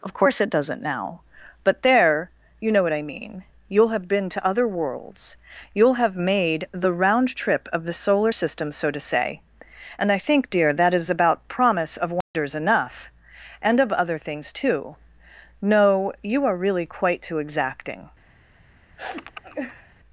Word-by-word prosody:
Of 195 -1 -12
course 270 -5 +4
it 205 - +1
doesn't 150 -3 -2
now, 155 +3 -6 0.4
but 195 - +1
there, 180 -10 +5 0.3
you 220 0 -2
know 200 -2 +4
what 170 -3 -1
I 150 -1 -2
mean. 185 +6 -12 0.3
You'll 215 +3 +4
have 215 -5 -4
been 200 -1 -1
to 195 +2 -6
other 195 +6 +1
worlds, 175 -7 -5 0.4
you'll 230 +5 +6
have 230 -5 0
made 180 -2 0
the 185 0 -1
round 205 +9 +2
trip - - -2
of 170 -1 -4
the 170 - -5
Solar 205 +5 +2
System, 160 -6 +1
so 150 +1 0
to 145 - -8
say, - - +1 0.6
and" 205 - +1
I 200 - +2
think, 275 +5 +1
dear, 165 -6 +2
that 175 +3 +3
is 175 0 +2
about 170 -2 +1
promise 220 -11 +1
of 175 0 -4
wonders 160 -5 -4
enough, 155 +1 -1 0.5
and 230 +5 +3
of 270 - +2
other 170 -2 -1
things 150 -1 -8
too - - -3 0.6
no, 200 -1 +3
you 260 +7 -2
are 205 - +1
really 180 -2 -2
quite 180 +1 -2
too 165 - -6
exacting. 150 -3 -6
185 Hz, 160 wpm, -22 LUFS, 165-210 Hz, 0.6 s, you'll